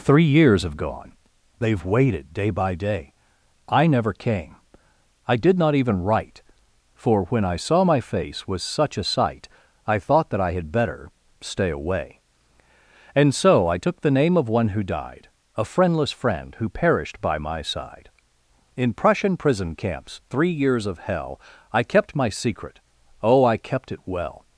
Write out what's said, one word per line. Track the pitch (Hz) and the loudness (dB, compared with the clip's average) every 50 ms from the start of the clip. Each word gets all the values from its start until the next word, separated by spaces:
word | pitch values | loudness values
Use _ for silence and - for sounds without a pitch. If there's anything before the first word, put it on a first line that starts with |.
Three | - - 139 151 170 | 4 6 6 6 6
years | 151 135 160 165 135 104 90 95 | 6 6 6 8 8 6 4 2
have | 85 73 | -4 -6
gone; | 73 82 73 - - - - - _ _ _ _ _ _ _ _ _ | -8 -8 -8 -10 -12 -18 -20 -20 _ _ _ _ _ _ _ _ _
they've | 117 113 110 92 78 | -2 -2 -2 -2 -2
waited | 92 101 123 135 131 98 78 65 - - | -2 2 2 2 2 0 -4 -8 -10 -8
day | 107 101 110 | -4 -4 -2
by | 95 104 95 95 92 | -2 -2 -2 -4 -4
day. | 82 101 104 107 85 - _ _ _ _ _ _ _ _ _ _ _ _ - | -4 -4 -4 -4 -6 -8 _ _ _ _ _ _ _ _ _ _ _ _ 0
I | 110 127 156 | 2 2 4
never | 165 143 120 107 110 98 | 4 2 2 0 -2 -6
came. | _ - 123 110 90 76 - - _ _ _ - _ _ _ _ _ _ _ _ _ _ | _ -4 -4 -4 -4 -6 -10 -20 _ _ _ -20 _ _ _ _ _ _ _ _ _ _
I | - 123 | -2 -2
did | 120 - 170 196 180 | 2 4 2 4 4
not | 165 151 147 | 2 2 2
even | 139 127 123 104 90 | 2 2 0 0 0
write. | 87 101 110 101 - - _ - _ _ _ _ _ _ _ _ _ _ _ | 0 0 0 0 -2 -6 _ -20 _ _ _ _ _ _ _ _ _ _ _
For | _ - 117 113 101 95 | _ 0 2 2 2 0
when | - 127 113 101 | -2 -2 -2 0
I | 90 87 | -2 -2
saw | 85 - - 156 180 190 | -4 -2 0 2 2 4
my | 180 156 131 | 2 2 0
face | - - - 95 76 76 71 - - | 0 -4 -4 -4 -4 -6 -10 -12 -8
was | - 95 90 - | -6 -6 -6 -6
such | - - - 151 - - | -6 -2 -2 -2 -2 -2
a | 107 95 | -6 -6
sight | - - - 113 - 135 131 - - _ _ _ _ _ _ _ | -4 -2 0 -2 -2 -2 -10 -20 -20 _ _ _ _ _ _ _
I | - 107 104 | -2 -2 -2
thought | - - 135 160 160 _ | 0 2 2 2 2 _
that | - 98 | -2 -2
I | 92 87 85 | -2 -2 -2
had | 90 82 78 | -4 -8 -4
better... | 80 117 117 90 - - 69 - _ _ _ _ _ _ | -2 -2 -2 -2 -4 -12 -16 -20 _ _ _ _ _ _
stay | - - - - 98 90 | -16 -10 -4 -2 -2 -2
away. | - 71 73 87 95 87 69 - - _ _ _ _ _ _ _ _ _ _ _ _ _ _ _ _ _ _ - | -2 -4 -4 -4 -4 -4 -6 -8 -16 _ _ _ _ _ _ _ _ _ _ _ _ _ _ _ _ _ _ -2
And | _ 139 147 143 127 | _ 4 4 4 2
so | - - 190 175 120 90 | 4 4 4 4 4 4
I | 85 87 | 2 -2
took | 87 - 175 - _ | -2 -2 -4 -6 _
the | - 151 135 | 0 2 2
name | 131 143 170 180 | 4 2 4 2
of | 170 135 | 2 0
one | 113 110 117 113 110 | 2 0 2 2 2
who | 95 110 101 92 90 | 0 -2 -2 -2 -4
died, | 76 64 62 62 - - _ _ _ _ _ _ | -6 -6 -10 -16 -20 -20 _ _ _ _ _ _
A | - 107 | -6 -6
friendless | - - - 185 180 165 160 147 - | -2 0 2 2 2 2 0 -2 -4
friend | - - - 120 95 71 67 67 76 - | -6 -4 -2 -2 -2 -2 -8 -14 -8 -8
who | 113 110 | -8 -6
perished | _ - 170 170 139 92 73 - - - | _ -2 0 0 0 0 -2 -8 -10 -6
by | - 87 78 | -4 -4 -4
my | 78 76 76 82 80 | -2 -4 -6 -6 -6
side. | 76 - - 78 67 62 - - - - _ _ _ _ _ _ _ _ _ _ _ _ _ | -6 -8 -8 -8 -10 -12 -18 -20 -20 -20 _ _ _ _ _ _ _ _ _ _ _ _ _
In | - 127 120 | -2 -2 -2
Prussian | 104 - - 208 214 - - 202 180 | -2 2 2 2 2 2 0 -2 -2
prison | - - 151 127 98 95 82 80 | 2 0 0 0 0 -2 -6 -6
camps | - - 98 80 67 - - - - _ _ | -6 -6 -6 -6 -6 -10 -16 -20 -20 _ _
three | - 131 165 180 | -2 -2 0 0
years | 175 147 139 135 127 117 98 | 0 0 0 0 0 0 -2
of | 101 87 - | -6 -8 -8
hell | - - 95 80 67 65 69 _ - - - - _ _ | -6 -6 -6 -6 -6 -10 -12 _ -18 -20 -20 -20 _ _
I | - 120 | -4 -2
kept | - - - 202 208 - - | -2 2 0 0 0 0 -4
my | 147 131 110 | -4 -4 -4
secret; | - - - 127 101 - - - _ - _ _ _ _ _ _ - - | -4 -4 -4 -6 -6 -6 -12 -16 _ -20 _ _ _ _ _ _ -14 -2
oh, | - 110 127 139 | 2 4 6 6
I | 131 120 113 | 6 4 2
kept | 101 - - 135 131 - - | 0 -4 -6 -6 -6 -6 -8
it | 95 - _ | -14 -12 _
well! | 92 92 87 82 67 - - _ _ _ | -8 -6 -6 -6 -8 -10 -14 _ _ _